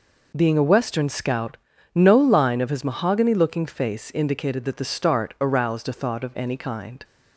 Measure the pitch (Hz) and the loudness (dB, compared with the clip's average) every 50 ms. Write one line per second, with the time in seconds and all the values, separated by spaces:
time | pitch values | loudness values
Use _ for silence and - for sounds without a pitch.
0 | _ _ _ _ _ _ - 143 165 160 156 151 143 143 185 233 240 - - 165 | _ _ _ _ _ _ -2 0 2 2 4 2 4 4 4 4 2 0 -2 -2
1 | 147 143 - - - - 127 117 113 117 - _ _ _ _ _ _ _ _ 175 | -2 -2 -4 -6 -4 -2 -2 -2 -4 -6 -10 _ _ _ _ _ _ _ _ 4
2 | 180 190 208 262 294 269 214 156 135 123 120 123 127 123 147 131 123 139 117 - | 6 8 8 6 6 4 4 4 4 2 2 0 -2 -2 -2 -4 -4 -6 -6 -2
3 | 165 175 202 208 233 233 226 190 165 156 - 170 165 - - - 135 113 104 110 | -2 -2 0 2 2 2 4 2 2 0 0 -6 -6 -6 -4 -4 -4 -4 -4 -8
4 | - - - 156 151 143 139 - - 139 127 131 117 135 127 - 135 - - - | -12 -8 -4 -4 -2 -2 -2 -4 -4 -4 -4 -4 -6 -6 -6 -6 -6 -8 -6 -2
5 | - 170 143 117 110 - - _ 139 135 131 127 123 117 113 117 - - 123 - | 0 0 0 0 -2 -4 -4 _ -2 0 2 0 0 0 -4 -6 -6 -8 -8 -6
6 | - 127 113 117 131 123 123 - 127 123 127 131 - 135 117 110 95 104 120 131 | -6 -6 -4 -6 -8 -8 -8 -6 -6 -6 -6 -6 -6 -8 -8 -8 -10 -12 -14 -18
7 | - _ _ _ _ _ _ | -20 _ _ _ _ _ _